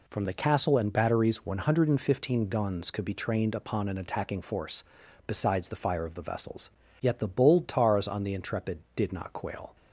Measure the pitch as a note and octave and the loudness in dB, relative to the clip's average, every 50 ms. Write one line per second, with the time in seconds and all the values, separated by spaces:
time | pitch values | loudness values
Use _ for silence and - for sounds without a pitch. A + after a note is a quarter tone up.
0 | _ _ - G#2 G2+ F#2+ F#2 - - D3 D3+ C#3 - D#3 C#3+ B2 G#2 G#2 G2+ G#2+ | _ _ -4 -4 -2 -2 -4 0 2 2 2 4 4 4 4 4 2 2 2 2
1 | A2+ A2+ A#2 A2+ A2+ A2+ A2 - _ F#2 F#2+ F2+ - D3+ D#3 E3 D#3+ D3+ D3 C3+ | 4 4 4 4 4 4 2 0 _ -6 -6 -2 0 2 2 4 4 4 2 2
2 | - - C3+ - - - B2 A#2+ A2 G2 G#2+ G#2+ G#2 G2 F#2 E2+ E2 - - - | 2 0 0 0 0 -2 0 0 0 0 -2 -2 -2 -2 -4 -2 -2 -2 -2 -2
3 | F#2+ G#2 F#2+ - - - A2+ A2 A2 A2 - D#2 - - - G#2+ G2+ G2+ F#2+ F#2+ | -4 -4 -6 -4 -2 -2 0 0 0 0 -2 -4 -6 -4 -4 -2 -2 -2 -4 -6
4 | F#2 - - A2 F#2+ - G2+ F#2 - - G#2+ F#2+ D#2 - - - - _ - - | -6 -4 -4 -4 -4 -4 -6 -8 -6 -6 -6 -6 -4 -4 -8 -8 -8 _ -20 -20
5 | - - - - _ - G#2+ - - A2 G2 F#2+ F2 - G#2+ - - G2 F2+ E2 | -20 -20 -20 -16 _ 0 2 4 4 4 2 2 0 -2 -6 -2 -2 -2 0 0
6 | E2 E2 D#2+ F2 D#2+ - - - - - - - - - _ _ _ _ _ - | -2 -6 -8 -10 -8 -8 -6 -6 -6 -6 -6 -10 -12 -12 _ _ _ _ _ -2
7 | - B2 A#2 - A2+ G2 F#2 - B2+ D3 E3+ F3+ - - - C3+ A#2+ A2 G#2 G2+ | 0 0 0 0 -4 -4 2 4 6 6 6 6 2 0 0 2 4 4 4 4
8 | G2 G2+ G2+ G2+ G2+ G2 G2 F#2+ - - - F#2+ - G2 F2 D#2+ - _ _ - | 2 -2 -4 -4 -4 -4 -6 -6 -6 -6 -6 -6 -4 -6 -8 -8 -10 _ _ -2
9 | G#2+ F2+ F#2+ F2 - - _ - - D#2+ - - - - _ _ _ _ | -2 -2 -2 -8 -8 -10 _ -8 -8 -8 -10 -10 -14 -16 _ _ _ _